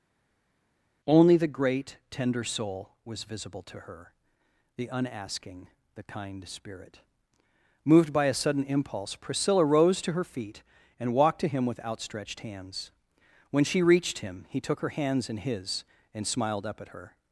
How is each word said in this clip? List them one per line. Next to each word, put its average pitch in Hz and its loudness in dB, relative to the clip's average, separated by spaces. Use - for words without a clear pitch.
Only 170 10
the 165 2
great, 135 -2
tender 123 -2
soul 95 -6
was 113 -12
visible 101 -12
to - -16
her; 87 -18
the 120 -6
unasking, 101 -8
the 107 -14
kind 98 -12
spirit. - -18
Moved 156 6
by 143 2
a 127 2
sudden 143 0
impulse, 139 -4
Priscilla 180 2
rose 160 4
to 175 -4
her 175 -4
feet 110 -10
and 120 -2
walked 147 4
to - 0
him 127 0
with 120 -4
outstretched 113 -10
hands; 95 -12
when 143 4
she 185 2
reached 175 4
him 95 -10
he 135 -4
took - -4
her 147 -4
hands 135 -2
in 110 -6
his 98 -6
and 107 -6
smiled 107 -2
up 104 -10
at - -16
her. 90 -18